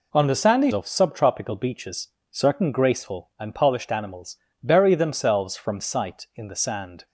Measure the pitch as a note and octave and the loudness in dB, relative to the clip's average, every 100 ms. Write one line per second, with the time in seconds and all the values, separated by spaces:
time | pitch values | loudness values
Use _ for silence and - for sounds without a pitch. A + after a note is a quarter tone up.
0 | _ D3+ C#3+ C3+ G#3+ B3 C#4 G#2 - - | _ 2 2 4 4 4 2 0 -4 0
1 | F3+ - C3+ - G2 G#2+ B2+ - A#2+ - | 0 4 2 2 -8 -4 -6 -6 -12 -12
2 | - _ _ - C3+ - E3 B2+ C3 A#2+ | -14 _ _ 0 0 2 -2 2 2 0
3 | - F#2 - _ G#2+ - C#3+ B2 - A2 | -6 -12 -12 _ -12 0 0 0 -4 -6
4 | G#2 F2+ F2+ - _ _ A#2+ E3+ G3 E3 | -6 -12 -16 -20 _ _ 2 4 6 4
5 | E3 - B2 G#2 F#2+ - - G2+ - C3 | 0 0 0 0 -2 -6 -6 -6 -4 -4
6 | F#2+ - - - G#2 - - G#2 F#2 F2 | -4 -8 -20 -14 -12 -6 -4 -6 -10 -16
7 | - | -20